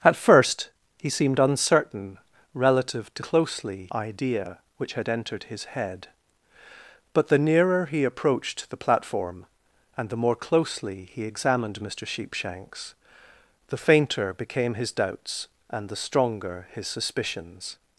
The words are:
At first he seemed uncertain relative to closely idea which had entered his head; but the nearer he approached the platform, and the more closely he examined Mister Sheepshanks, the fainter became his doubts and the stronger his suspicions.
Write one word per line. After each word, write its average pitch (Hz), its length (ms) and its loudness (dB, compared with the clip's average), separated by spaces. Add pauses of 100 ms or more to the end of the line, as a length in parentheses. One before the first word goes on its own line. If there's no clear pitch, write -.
At 165 120 8
first - 540 6 (260)
he - 140 -6
seemed 135 300 0
uncertain 131 760 2 (360)
relative 127 600 0
to - 100 -10
closely 107 760 -2
idea 107 680 -4 (180)
which - 160 -6
had 120 160 -4
entered 113 360 -6
his - 200 -12
head; 95 420 -8 (1040)
but 156 140 4
the 143 120 4
nearer 170 480 4
he 143 180 0
approached - 680 -2
the - 60 -10
platform, 92 680 0 (520)
and 113 120 -6
the 117 140 -4
more 120 140 2
closely 101 760 -2
he 110 140 -8
examined 110 560 -2
Mister 104 240 -10
Sheepshanks, - 880 -10 (760)
the 131 60 -4
fainter 143 560 4
became 120 420 -4
his 113 180 -6
doubts - 560 -6 (200)
and 104 200 -8
the 107 80 -8
stronger 104 760 -2
his 104 140 -10
suspicions. - 920 -8 (220)